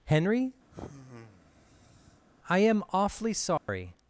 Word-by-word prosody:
"Henry, 215 +12 +2 2.0
I 175 +2 +4
am 215 0 +4
awfully 205 +3 0
sorry." 100 - -3
195 Hz, 75 wpm, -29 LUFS, 155-220 Hz, 2.0 s, I